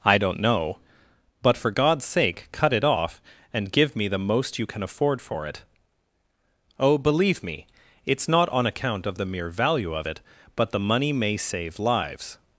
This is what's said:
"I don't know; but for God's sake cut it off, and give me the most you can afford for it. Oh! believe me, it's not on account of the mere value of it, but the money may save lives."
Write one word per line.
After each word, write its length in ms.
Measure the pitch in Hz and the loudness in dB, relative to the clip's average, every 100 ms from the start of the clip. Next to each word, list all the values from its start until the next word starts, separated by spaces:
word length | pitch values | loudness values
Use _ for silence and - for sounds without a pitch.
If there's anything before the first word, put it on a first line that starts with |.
"I 140 | 104 101 | 4 4
don't 220 | 98 85 | 4 0
know; 400 | 110 107 78 - _ _ _ _ _ _ | 2 2 0 -6 _ _ _ _ _ _
but 160 | 127 117 | 2 2
for 140 | 113 | -2
God's 360 | 101 143 156 | 2 2 2
sake 440 | - 180 113 85 - | 0 0 0 -2 -14
cut 220 | - 151 | 0 2
it 100 | 110 | 2
off, 380 | 147 107 85 - - - _ | 2 2 0 -6 -20 -20 _
and 180 | 113 98 | -6 0
give 240 | - 151 | 2 2
me 120 | 113 104 | 2 -2
the 120 | 95 | -2
most 400 | 98 113 131 - | 0 0 -2 -6
you 80 | 110 | -8
can 160 | 113 | -6
afford 380 | 95 - 143 127 | -8 -2 -2 -2
for 260 | - 78 76 | -6 -8 -8
it. 160 | - - _ _ _ _ _ _ _ _ _ _ - | -10 -18 _ _ _ _ _ _ _ _ _ _ 0
Oh! 180 | 135 147 | 2 4
believe 460 | 143 151 196 170 | 2 2 2 0
me, 240 | 92 80 - _ _ _ | -6 -10 -16 _ _ _
it's 240 | - 135 - | -4 -2 2
not 200 | 165 170 | 4 4
on 160 | 127 | 2
account 400 | 120 - 131 104 | 0 -2 -4 -4
of 140 | 101 92 | -4 -4
the 80 | |
mere 240 | 95 92 85 | -6 -4 -6
value 460 | 87 131 160 90 | -2 0 0 -2
of 140 | 80 80 | -4 -6
it, 140 | 78 _ - - - | -10 _ -20 -10 -2
but 160 | 113 | 0
the 60 | 104 | 0
money 340 | 101 117 147 | 2 2 2
may 240 | 139 104 104 | 0 0 -2
save 420 | - 92 85 82 | -4 -4 -6 -4
lives." 600 | 110 117 73 69 - - _ | 0 0 -2 -8 -14 -16 _